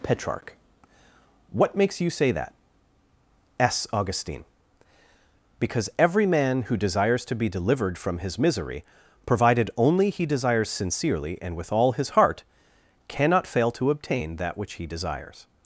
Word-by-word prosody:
Petrarch. - - -4 1.0
What - - +2
makes 200 -1 +1
you 175 - +1
say 150 -5 +2
that? - - -6 1.1
S. - - +2
Augustine. - - -3 1.1
Because - - -2
every 180 +6 +5
man 135 -8 +2
who 115 +2 -2
desires 105 +5 +1
to 125 - -4
be 115 -1 -1
delivered 95 0 -1
from 90 -1 -5
his 95 -2 -7
misery, - - -1 0.4
provided 120 -3 +4
only 175 +12 +4
he 185 -3 -3
desires 125 -7 +1
sincerely 90 -3 -2
and 90 -2 -8
with 85 - -10
all 115 +5 +4
his 130 +2 -3
heart, - - +4 0.6
cannot 165 +6 +2
fail 120 -1 +1
to 130 +4 0
obtain 125 - -4
that 85 +2 -5
which 105 -2 -8
he 85 - -10
desires. 85 +3 -8
120 Hz, 140 wpm, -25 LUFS, 95-145 Hz, 1.1 s, every